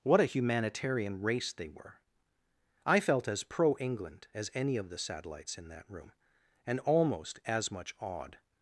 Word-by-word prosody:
What -, -, +8 dB
a -, -, +8 dB
humanitarian 120 Hz, -4 st, 0 dB
race 120 Hz, +3 st, 0 dB
they 85 Hz, -, -10 dB
were! 75 Hz, -, -18 dB, 0.9 s
I 200 Hz, -, +8 dB
felt 135 Hz, -, +2 dB
as 105 Hz, -1 st, -1 dB
pro 155 Hz, -4 st, +3 dB
England 125 Hz, -5 st, -6 dB
as 105 Hz, 0 st, -5 dB
any 130 Hz, 0 st, 0 dB
of 95 Hz, -5 st, -4 dB
the 90 Hz, -, -11 dB
satellites -, -, -6 dB
in 85 Hz, -3 st, -15 dB
that 80 Hz, 0 st, -16 dB
room, -, -, -14 dB, 0.5 s
and 120 Hz, +1 st, -1 dB
almost 155 Hz, 0 st, +2 dB
as 110 Hz, -1 st, 0 dB
much -, -, -8 dB
awed. -, -, -8 dB
120 Hz, 165 wpm, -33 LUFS, 105-130 Hz, 0.9 s, What